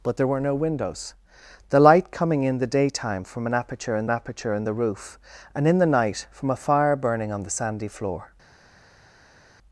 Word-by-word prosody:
But 120 - -3
there 135 - +2
were 135 0 -1
no 140 0 -1
windows, 155 0 -4 0.6
the 140 - +5
light 155 +5 +8
coming 165 -5 0
in 130 -1 0
the 130 0 -2
daytime 135 -7 -1
from 115 +5 -9
an 115 - -3
aperture 120 -2 -3
in 110 +1 -3
aperture 115 -1 -4
in 105 +1 -3
the 110 -1 -3
roof 110 -3 -5 0.4
and 145 +2 +1
in 170 +2 +5
the 180 - +5
night 120 - +1
from 135 - -5
a 130 - 0
fire 145 +1 +2
burning 115 -5 -3
on 100 -1 -6
the - - -14
sandy 110 -2 -4
floor. - - -9
125 Hz, 190 wpm, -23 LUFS, 110-145 Hz, 0.6 s, light